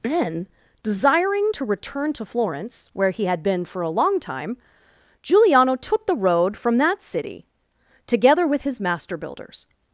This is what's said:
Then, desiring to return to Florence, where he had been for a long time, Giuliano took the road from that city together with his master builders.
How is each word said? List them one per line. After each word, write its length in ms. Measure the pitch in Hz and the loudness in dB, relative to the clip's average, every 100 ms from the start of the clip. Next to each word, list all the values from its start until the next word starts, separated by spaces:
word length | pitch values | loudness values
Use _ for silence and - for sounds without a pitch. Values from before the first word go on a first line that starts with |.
Then, 440 | 233 339 196 160 190 _ _ _ | -2 -2 -2 -6 -10 _ _ _
desiring 680 | 214 202 269 320 381 403 415 | -4 2 4 4 0 0 -2
to 120 | 415 | -2
return 480 | 220 202 - 277 294 | -4 -4 -6 -6 -6
to 100 | 285 | -6
Florence, 640 | 214 240 208 143 214 - - | -6 -2 -2 -4 -8 -10 -12
where 180 | - 190 | -2 -2
he 140 | 185 | 0
had 180 | 190 180 | -2 0
been 220 | 180 180 | 0 -2
for 160 | 175 190 | -4 -4
a 80 | 165 | -2
long 300 | 170 339 392 | 0 0 0
time, 380 | - 131 156 254 _ _ _ _ _ _ | -4 -8 -8 -10 _ _ _ _ _ _
Giuliano 540 | - 392 440 262 262 | 2 4 6 6 4
took 320 | 262 - 427 - | 0 -2 -2 0
the 80 | |
road 400 | 294 190 170 180 | 0 2 4 2
from 240 | 208 240 233 | 0 0 2
that 240 | 302 403 | 2 -2
city 460 | - 165 - 90 _ _ _ _ _ _ - | -6 -6 -6 -14 _ _ _ _ _ _ -2
together 400 | 226 247 320 330 | 4 6 6 2
with 160 | 285 | 0
his 180 | 277 247 | -4 -4
master 360 | 185 170 - 165 | -4 -4 -6 -10
builders. 500 | 147 135 - - - _ _ | -10 -12 -16 -16 -18 _ _